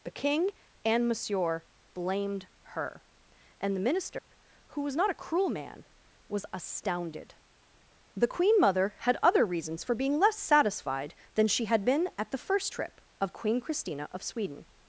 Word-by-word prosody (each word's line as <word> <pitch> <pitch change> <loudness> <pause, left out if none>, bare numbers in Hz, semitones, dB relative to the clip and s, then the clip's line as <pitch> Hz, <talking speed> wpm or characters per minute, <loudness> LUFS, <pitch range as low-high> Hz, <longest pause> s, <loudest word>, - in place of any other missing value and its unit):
The - - -8
king 300 +6 +1 0.3
and 230 +2 +3
Monsieur 185 -8 0 0.3
blamed 190 +1 -3
her, - - -7 0.6
and 200 0 -1
the 190 - -2
minister, 305 - -2 0.3
who 290 - -5
was 285 -1 -3
not 380 +6 +3
a - - -10
cruel 365 +4 +1
man, - - -7 0.4
was 205 -1 -3
astounded." 175 -2 -5 0.8
The 240 - +3
queen 375 - +4
mother 195 - +4
had 250 0 +2
other - - +7
reasons 165 -3 -4
for 240 - +1
being 275 +5 +1
less 420 +3 +6
satisfied 205 - +2 0.2
than 215 0 +5
she 225 +3 +2
had 220 -2 +2
been 300 +8 +3
at 210 - -4
the 270 - -2
first 390 +7 0
trip - - -7 0.2
of 195 -2 -1
Queen 230 +3 0
Christina 150 - -4
of 185 - -9
Sweden. 200 -11 -5
220 Hz, 160 wpm, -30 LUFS, 185-290 Hz, 0.8 s, other